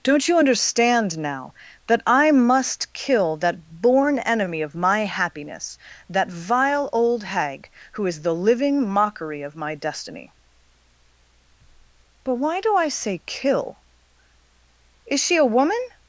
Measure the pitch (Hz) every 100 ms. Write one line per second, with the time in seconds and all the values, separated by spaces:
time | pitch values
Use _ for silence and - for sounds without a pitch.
0 | - 285 302 339 285 233 - - 240 240
1 | 208 160 147 135 - - - - - 233
2 | - 262 302 277 240 262 254 - - -
3 | - 240 170 156 175 175 156 165 233 262
4 | 285 269 - 226 185 165 151 165 180 208
5 | 208 170 175 156 147 85 - - - -
6 | - 185 185 175 170 247 269 285 285 233
7 | 233 240 185 190 147 139 - - - -
8 | 190 160 165 165 196 240 285 285 214 196
9 | 208 - 156 147 143 156 151 151 156 -
10 | - - - _ _ _ _ _ _ _
11 | _ _ _ _ _ _ - - _ _
12 | _ _ - 247 294 359 440 392 320 -
13 | 214 180 - - 269 190 - - _ _
14 | _ _ _ _ _ _ _ _ _ _
15 | - 285 - 349 262 233 294 453 508 _